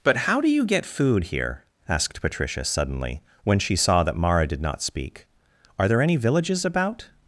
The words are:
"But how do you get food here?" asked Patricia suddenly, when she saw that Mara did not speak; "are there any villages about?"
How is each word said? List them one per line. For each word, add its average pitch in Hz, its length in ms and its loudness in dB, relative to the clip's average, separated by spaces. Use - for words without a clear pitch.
"But - 140 2
how 233 240 0
do 311 80 2
you 294 160 2
get 196 200 0
food 117 400 2
here?" 64 380 -6
asked - 320 -2
Patricia 69 440 -4
suddenly, 65 560 -4
when 101 160 4
she 98 160 -2
saw 87 280 4
that 82 140 0
Mara 85 300 2
did 73 140 -4
not 76 200 -4
speak; - 460 -10
"are 98 120 2
there 113 120 4
any 160 160 2
villages 170 480 0
about?" 185 440 -4